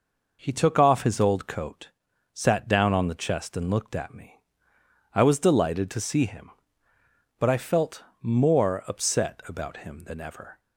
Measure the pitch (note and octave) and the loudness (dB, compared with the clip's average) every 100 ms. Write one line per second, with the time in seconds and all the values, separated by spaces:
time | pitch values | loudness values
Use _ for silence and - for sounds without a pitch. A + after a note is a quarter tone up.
0 | _ _ _ _ - B2+ D#3+ D#3 C#3+ C3 | _ _ _ _ -8 0 2 4 4 4
1 | B2+ G#2 G2+ G2 - - D2+ - - _ | 0 2 2 2 -4 -8 -8 -12 -20 _
2 | _ _ _ - - G#2+ - G2+ G2+ F#2+ | _ _ _ -2 0 0 0 2 4 2
3 | F2+ E2 - E2 - F2+ F2 G#2+ - F2 | 0 -4 -4 -4 -6 -6 -2 -4 -4 -10
4 | - - - _ _ _ _ _ _ _ | -10 -16 -20 _ _ _ _ _ _ _
5 | _ - C3 C#3+ F#3 C3 E2 E2+ F#2+ A2 | _ 2 4 4 4 4 2 -2 -4 -6
6 | - D3+ A2+ - - _ _ _ _ _ | -4 -2 -2 -6 -20 _ _ _ _ _
7 | _ _ _ _ A#2 B2+ - E3+ D#3 - | _ _ _ _ 0 0 0 0 0 -6
8 | - _ A#2 A#2 C#3+ D#3 G2 F#2 - - | -20 _ -2 2 4 4 2 0 -8 -6
9 | - - E2 - - E2+ D2 - E2+ D#2 | -2 -2 -4 -8 -14 -10 -12 -12 -16 -16
10 | E2 D#2+ D#2 - - - _ | -14 -12 -12 -14 -20 -20 _